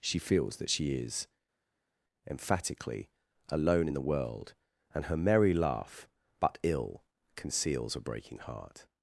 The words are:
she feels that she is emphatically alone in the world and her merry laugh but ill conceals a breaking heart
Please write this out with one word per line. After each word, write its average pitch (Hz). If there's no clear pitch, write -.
she -
feels 76
that -
she 71
is 60
emphatically -
alone 82
in 71
the 67
world 62
and 73
her 80
merry 101
laugh 71
but -
ill 64
conceals 64
a 67
breaking -
heart 50